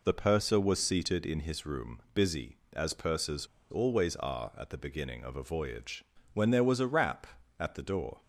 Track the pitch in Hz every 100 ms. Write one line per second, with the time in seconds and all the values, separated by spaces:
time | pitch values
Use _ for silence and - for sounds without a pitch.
0 | - - 104 104 - 107 98 92 - 92
1 | 82 87 82 78 76 76 76 67 57 57
2 | - - 95 78 57 - _ - 80 -
3 | 82 80 - 73 - _ _ 90 127 117
4 | 87 - 65 62 55 53 - 65 71 76
5 | 67 60 62 65 65 80 69 57 - -
6 | _ - _ 104 107 123 123 127 127 156
7 | 98 - - - - _ 85 - 69 98
8 | 62 -